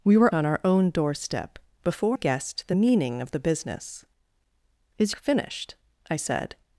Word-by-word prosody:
We 205 +1 +8
were 235 -5 +6
on 160 -2 +2
our 150 0 +1
own 185 -1 +5
doorstep 150 -3 -3 0.2
before 210 +8 0
guessed 135 - -2
the 180 - -2
meaning 180 - +3
of 125 - -9
the 155 - -3
business. 160 -1 -4 0.9
"Is 215 0 +2
finished?" 285 - -2 0.3
I - - -1
said. - - -4
175 Hz, 150 wpm, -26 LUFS, 150-215 Hz, 0.9 s, We